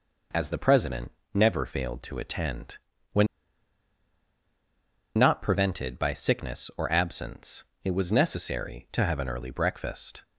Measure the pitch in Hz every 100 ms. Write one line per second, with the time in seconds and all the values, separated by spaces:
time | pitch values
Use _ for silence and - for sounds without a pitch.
0 | _ _ _ 85 76 80 - 139 78 60
1 | 60 _ _ 98 107 85 65 69 62 60
2 | - 64 55 - 78 58 53 - _ _
3 | _ 104 104 _ _ _ _ _ _ _
4 | _ _ _ _ _ _ _ _ _ _
5 | _ 110 131 - - 92 98 90 65 64
6 | 73 73 - 123 64 60 - - 71 82
7 | 90 - 57 - - - - _ 98 90
8 | 90 110 170 - - 62 53 60 _ -
9 | 90 73 65 60 64 64 85 - 62 -
10 | - - _